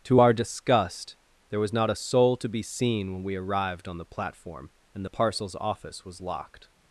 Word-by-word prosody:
To 125 -1 +8
our 120 -1 +10
disgust, 115 +1 0 0.3
there 105 - -3
was 105 0 0
not 110 -2 +3
a - - 0
soul 125 +5 +4
to - - -5
be 115 -2 -4
seen 105 -7 -1
when 95 0 -8
we 95 0 -4
arrived 95 -1 -3
on 90 - -9
the 85 - -11
platform, - - -10 0.2
and 95 -1 -8
the 95 - -6
parcels 110 -2 -1
office - - -6
was 90 0 -15
locked. 90 -1 -9
100 Hz, 200 wpm, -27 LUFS, 95-115 Hz, 0.3 s, our